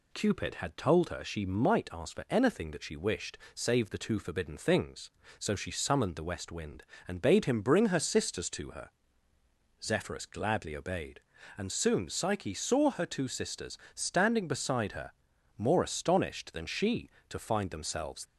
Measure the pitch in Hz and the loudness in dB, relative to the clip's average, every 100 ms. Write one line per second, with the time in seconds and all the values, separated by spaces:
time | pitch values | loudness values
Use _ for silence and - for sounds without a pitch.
0 | _ - 214 190 - - 87 - 131 175 | _ 0 2 2 -2 -4 -8 -2 6 6
1 | 165 67 - - 95 95 147 208 - 85 | 4 -4 -4 -4 0 2 4 4 0 -8
2 | 80 - - - 262 - 80 78 - 73 | -8 -10 0 4 4 2 -8 -8 -10 -2
3 | 101 92 - - - - - 123 107 98 | -2 -2 -4 -12 -18 -6 2 2 2 -4
4 | - 107 - 85 73 73 - 170 71 67 | -2 -2 0 -4 -4 -4 4 4 2 -10
5 | - _ - - - 98 - - - 143 | -18 _ -20 -8 -2 -2 -2 -4 2 2
6 | 101 80 80 85 - 82 76 67 - - | 2 -2 -6 -6 -6 -10 -10 -14 -20 -16
7 | - 90 123 202 156 117 101 175 226 175 | -10 0 4 4 4 0 4 4 6 2
8 | - 220 - - 85 - 67 69 58 _ | 2 0 0 -6 -6 -6 -8 -10 -14 _
9 | _ _ _ _ _ _ _ _ - 107 | _ _ _ _ _ _ _ _ -2 -2
10 | - 78 - 82 98 107 82 73 73 90 | -2 -10 -8 -4 0 0 -2 -8 -4 -6
11 | 69 - _ _ - - 95 - 233 175 | -6 -14 _ _ -16 -8 -6 0 2 2
12 | 90 - 175 202 107 95 - 262 294 - | -2 -2 -2 -2 -4 -6 2 4 4 2
13 | 170 - 131 - 95 - 65 - - - | -4 -4 -4 -4 -6 -6 -10 -12 -16 -8
14 | - 175 208 233 165 135 - 123 101 - | 0 4 4 4 0 -2 0 0 0 -4
15 | 65 _ _ _ _ - 107 170 92 - | -10 _ _ _ _ -2 2 4 2 0
16 | - 185 76 - - 82 82 - 208 208 | 4 4 2 -4 -10 -8 -6 0 0 0
17 | 69 _ _ - - 110 95 80 76 80 | -6 _ _ -10 -2 0 0 -4 -6 -4
18 | 76 67 - | -6 -10 -14